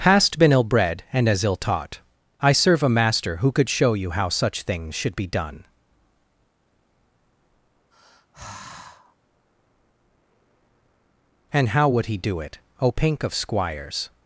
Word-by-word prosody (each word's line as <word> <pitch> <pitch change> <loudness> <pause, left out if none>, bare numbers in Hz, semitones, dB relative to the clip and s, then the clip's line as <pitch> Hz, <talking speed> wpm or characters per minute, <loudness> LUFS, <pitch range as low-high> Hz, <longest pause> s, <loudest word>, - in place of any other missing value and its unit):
Hast 190 -1 +5
been 165 -3 +7
ill 130 -2 +5
bred 100 -7 0
and 125 -3 +2
as 100 -2 +1
ill 100 -4 0
taught. - - -5 0.4
I 140 0 +5
serve 170 +3 +4
a 140 - +3
master 115 -6 +1
who 135 +11 0
could 145 0 +1
show 130 -6 +2
you 95 -3 -5
how 90 +2 -3
such - - -2
things 80 -3 -7
should - - -4
be 105 -4 -6
done." 75 -5 -7 5.9
"And 135 -6 +1
how 150 +3 +3
would 120 -4 0
he 110 -1 -5
do 95 -3 -5
it, 75 - -13 0.2
O 125 -1 +2
pink 155 +5 -2
of - - -4
squires?" 85 -9 -4
115 Hz, 135 wpm, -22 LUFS, 90-140 Hz, 5.9 s, been